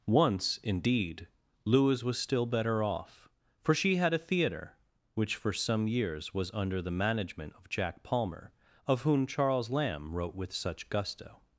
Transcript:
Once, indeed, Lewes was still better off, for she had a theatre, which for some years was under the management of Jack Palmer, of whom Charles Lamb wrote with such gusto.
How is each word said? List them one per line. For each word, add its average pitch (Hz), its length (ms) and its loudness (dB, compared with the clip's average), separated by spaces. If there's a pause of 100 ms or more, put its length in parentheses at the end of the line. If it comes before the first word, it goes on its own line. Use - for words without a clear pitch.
Once, 107 580 2
indeed, 92 640 -2 (380)
Lewes 131 380 4
was 120 140 -2
still 123 280 0
better 113 380 0
off, - 460 -4 (340)
for 156 120 6
she 190 220 2
had 175 160 2
a 165 40 -2
theatre, 156 600 -2 (360)
which 110 220 0
for 104 180 -2
some 110 340 0
years 98 460 -2
was 92 200 -2
under 95 280 0
the 87 100 -4
management 92 640 -2
of - 140 -20
Jack 90 340 -4
Palmer, 110 480 -2 (340)
of 131 160 2
whom 139 240 2
Charles 131 440 0
Lamb 85 440 -2
wrote 87 200 -2
with 92 180 -6
such - 380 -6
gusto. - 500 -6 (180)